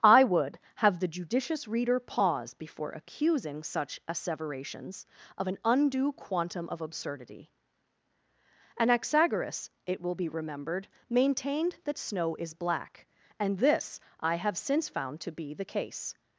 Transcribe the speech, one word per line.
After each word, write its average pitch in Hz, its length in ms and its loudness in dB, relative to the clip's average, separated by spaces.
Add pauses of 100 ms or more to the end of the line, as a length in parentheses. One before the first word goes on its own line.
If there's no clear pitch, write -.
I 226 200 10
would 175 340 2 (200)
have 190 220 4
the 185 80 0
judicious 180 600 -4
reader 240 320 0
pause 160 540 0
before - 380 -8
accusing 175 680 -2
such - 460 -4
asseverations 156 960 -6 (320)
of 190 100 -2
an 180 160 -4
undue 262 500 4
quantum 175 560 -4
of 165 120 -6
absurdity. 143 720 -8 (1300)
Anaxagoras, 240 920 2 (160)
it 180 140 -2
will 175 160 -2
be 165 140 -2
remembered, 160 580 -4 (220)
maintained 277 760 2
that - 140 -4
snow 170 380 -2
is 165 180 -6
black, - 540 -4 (300)
and 202 200 0
this 254 420 2 (220)
I 165 140 0
have 175 200 -2
since 294 320 0
found 139 340 -6
to 160 100 -6
be 151 220 -8
the 190 120 -6
case. - 480 -6 (240)